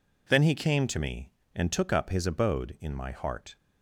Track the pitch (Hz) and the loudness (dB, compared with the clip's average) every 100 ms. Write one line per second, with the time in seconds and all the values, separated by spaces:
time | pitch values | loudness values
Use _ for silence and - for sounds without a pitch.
0 | _ _ _ 135 156 135 156 143 127 - | _ _ _ 4 6 4 0 2 0 -2
1 | 71 60 62 _ _ - 87 - 190 85 | -4 -6 -12 _ _ -2 0 0 2 0
2 | - 92 87 80 113 69 62 - 80 67 | 0 -2 -2 0 0 0 -4 -8 -8 -6
3 | 65 67 73 60 - - _ _ | -8 -6 -8 -8 -14 -20 _ _